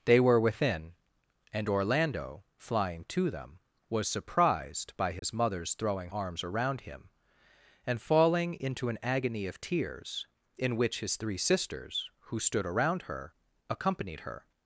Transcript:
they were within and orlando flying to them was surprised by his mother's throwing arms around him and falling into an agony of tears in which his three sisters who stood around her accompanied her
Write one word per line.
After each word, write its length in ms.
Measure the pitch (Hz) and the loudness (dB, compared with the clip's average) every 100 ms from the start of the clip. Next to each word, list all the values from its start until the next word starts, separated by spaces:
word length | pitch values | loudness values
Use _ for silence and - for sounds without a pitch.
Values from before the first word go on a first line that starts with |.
they 140 | - 123 | 8 8
were 200 | 123 120 | 8 6
within 560 | 113 - 143 80 80 - _ _ _ _ _ | 4 2 0 0 -6 -18 _ _ _ _ _
and 160 | 107 104 | -4 0
orlando 760 | 98 98 135 160 92 65 73 _ _ | 2 2 2 2 -2 -8 -12 _ _
flying 460 | - 110 95 82 - | -2 0 0 -4 -4
to 200 | - 180 | -2 0
them 300 | 82 62 80 _ _ _ | -2 -10 -16 _ _ _
was 200 | 110 104 | -2 0
surprised 880 | 104 - - 170 85 69 - - - | -4 -2 4 4 4 -4 -10 -10 -2
by 140 | 92 | -2
his 200 | 82 - | -2 -6
mother's 440 | 113 113 92 85 | 0 0 0 -6
throwing 360 | - 110 95 90 | -2 -2 -2 -4
arms 300 | 104 95 87 | -4 -4 -4
around 380 | 87 107 127 131 | -4 -2 -2 -4
him 280 | - 67 - _ _ _ _ _ _ _ | -8 -14 -18 _ _ _ _ _ _ _
and 160 | - 117 | -4 -4
falling 540 | - 156 165 170 175 | 4 6 6 4 -2
into 360 | 170 135 127 123 | -2 -4 -2 -2
an 100 | 113 | -2
agony 440 | 123 135 127 110 95 | -2 0 0 -2 -4
of 120 | - | -6
tears 680 | - 175 90 64 - - - _ _ - | -4 -2 -2 -6 -10 -10 -12 _ _ -4
in 200 | 127 113 | -2 2
which 240 | 117 - | 0 0
his 160 | 101 - | -4 -4
three 220 | 110 95 | -4 -2
sisters 720 | - 185 - 69 64 - - _ | 2 2 0 -8 -8 -8 -8 _
who 180 | - 113 | -6 -2
stood 280 | - 110 87 | 0 0 0
around 380 | 95 147 180 | 0 2 0
her 300 | - 67 69 _ _ _ - | -6 -10 -10 _ _ _ -8
accompanied 520 | - 190 190 95 78 | -2 -2 -2 -6 -8
her 260 | - 55 _ _ | -10 -10 _ _